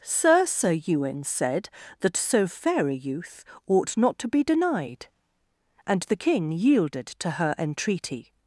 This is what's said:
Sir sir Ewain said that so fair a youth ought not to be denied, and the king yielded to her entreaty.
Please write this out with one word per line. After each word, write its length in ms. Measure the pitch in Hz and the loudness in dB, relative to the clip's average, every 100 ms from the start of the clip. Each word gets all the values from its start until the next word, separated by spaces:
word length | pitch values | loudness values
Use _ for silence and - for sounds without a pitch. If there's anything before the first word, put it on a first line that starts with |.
Sir 440 | - - 330 339 359 | -4 0 4 4 4
sir 260 | - 202 | 0 0
Ewain 500 | 165 170 156 139 139 | 0 0 0 0 -4
said 460 | 143 - 127 147 - - - - | -6 -2 -2 -2 -6 -18 -20 -2
that 160 | 190 - | -2 -2
so 320 | - 233 190 | 0 2 0
fair 400 | - 320 349 143 | -2 -2 0 0
a 60 | |
youth 500 | 135 139 143 - - - - - | -2 -6 -8 -10 -20 -20 -20 2
ought 320 | 185 - - | 2 2 2
not 200 | 240 - | 2 0
to 100 | 240 | -2
be 120 | 285 | 0
denied, 680 | 285 320 359 240 131 123 - _ _ _ _ _ _ _ - | 2 2 2 0 -4 -10 -20 _ _ _ _ _ _ _ -2
and 180 | 190 | -2
the 120 | - | 0
king 380 | 208 - 285 156 | -2 2 0 0
yielded 560 | 165 240 277 156 135 120 - | 2 4 4 2 -4 -12 -8
to 140 | 175 | -6
her 240 | 156 160 - | 0 0 0
entreaty. 720 | 151 147 - 185 - 123 - _ | -4 -2 -2 -2 -4 -10 -12 _